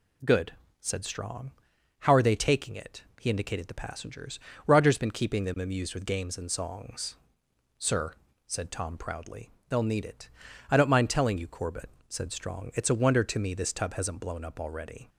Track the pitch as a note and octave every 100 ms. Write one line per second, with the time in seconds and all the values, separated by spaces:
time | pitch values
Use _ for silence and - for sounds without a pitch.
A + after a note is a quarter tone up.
0 | _ _ B2+ A2 E2+ - _ _ - F#2+
1 | - - G2+ - C3+ _ _ _ _ _
2 | - C3+ A#2 G#2 - C#3+ - G2 - -
3 | - - B2 G2+ G2+ F#2+ F2 - - -
4 | A2+ - - - - - - D3 D3 C3
5 | A#2 - A#2 G#2+ F#2 F2+ F#2+ F#2 F2+ F#2
6 | F#2+ F#2+ F2+ F2+ F2 - E2+ F#2+ - -
7 | - - _ _ _ _ _ _ - F#2
8 | D#2 - _ _ _ - F2 - E2 E2
9 | - E2 - - - _ _ B2 A2 A2
10 | F2+ - - - - - - C3+ C#3 C3
11 | A#2+ D3+ B2 F#2 E2 - E2+ F2+ - -
12 | _ - F2+ - G2 F#2 G2 - - A#2
13 | B2+ B2+ G#2+ A2+ G2 F#2 F2 - F#2 -
14 | F#2+ F2 F#2 E2+ E2 - D#2+ D#2+ D#2+ -
15 | -